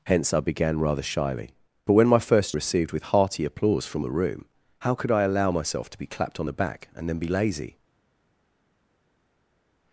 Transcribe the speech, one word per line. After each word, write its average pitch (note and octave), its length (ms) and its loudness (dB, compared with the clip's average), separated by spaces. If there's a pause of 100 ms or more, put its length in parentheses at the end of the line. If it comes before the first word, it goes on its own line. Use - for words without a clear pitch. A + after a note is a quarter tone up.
Hence E2 280 2
I D#2+ 60 2
began D#2+ 400 0
rather D2 240 0
shyly; C2+ 480 -4 (340)
but G#2 80 4
when A2 140 8
my A#2+ 100 8
first A2 400 2
received D#2+ 400 -2
with D#2 100 -4
hearty F#2+ 420 2
applause E2 420 -2
from D2 180 -6
the B1+ 80 -4
room, D2+ 340 -4 (360)
how B2 140 -2
could A#2+ 160 -6
I G#2+ 120 4
allow G2 280 2
myself D2+ 400 -4
to - 80 -18
be C#2 80 -10
clapped - 320 -6
on D#2 100 -4
the D2 60 -4
back, - 440 -6
and E2 120 -8
then E2 120 -4
be E2 80 -4
lazy? F#2 500 -4 (2250)